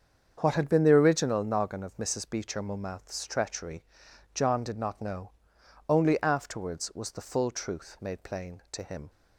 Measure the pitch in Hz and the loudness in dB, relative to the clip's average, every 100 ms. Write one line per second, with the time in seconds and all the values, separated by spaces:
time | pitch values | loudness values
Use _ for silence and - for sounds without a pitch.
0 | _ _ _ - 156 160 143 160 156 147 | _ _ _ -2 0 0 4 6 8 8
1 | 151 160 135 110 104 107 104 95 95 - | 8 4 2 0 2 0 0 -4 -8 -6
2 | 107 107 - 113 104 107 101 101 95 92 | -6 -6 -4 -6 -4 -6 -6 -6 -6 -10
3 | - - - - 104 - 85 80 _ _ | -10 -12 -6 -4 -4 -6 -10 -12 _ _
4 | - - _ - 131 123 120 110 107 - | -20 -20 _ 0 2 2 -2 -4 -6 -4
5 | 104 92 98 _ _ _ - - - 156 | -8 -8 -10 _ _ _ -20 -14 2 4
6 | 160 156 156 143 - 113 92 85 - - | 4 4 2 0 -2 -8 -6 -6 -8 -8
7 | 110 - - 131 123 - - 85 - - | -10 -12 -4 0 0 -4 -8 -8 -10 -12
8 | 101 92 - 95 90 90 _ - 92 90 | -10 -10 -8 -8 -8 -14 _ -14 -10 -12
9 | 73 _ _ | -12 _ _